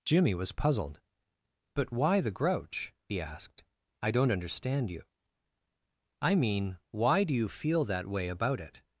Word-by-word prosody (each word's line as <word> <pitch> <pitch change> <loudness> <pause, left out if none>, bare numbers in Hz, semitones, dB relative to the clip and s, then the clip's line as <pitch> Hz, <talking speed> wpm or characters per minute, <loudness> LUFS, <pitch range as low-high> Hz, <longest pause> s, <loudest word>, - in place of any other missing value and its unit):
Jimmy 165 - +5
was 90 +1 -1
puzzled. 105 - 0 0.8
"But - - -1
why 155 +12 +4
the 110 - -1
grouch?" - - -1
he - - -4
asked. - - -10 0.4
"I 105 - +1
don't 125 +3 +4
understand 115 +7 -1
you." 85 -2 -9 1.2
"I 190 - +4
mean, 100 - +1
why 120 - +4
do 160 -8 -1
you 115 -4 +1
feel 155 +7 0
that 90 -4 -3
way 100 -2 -2
about 115 +10 -1
it?" 80 -3 -14
115 Hz, 155 wpm, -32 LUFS, 95-145 Hz, 1.2 s, Jimmy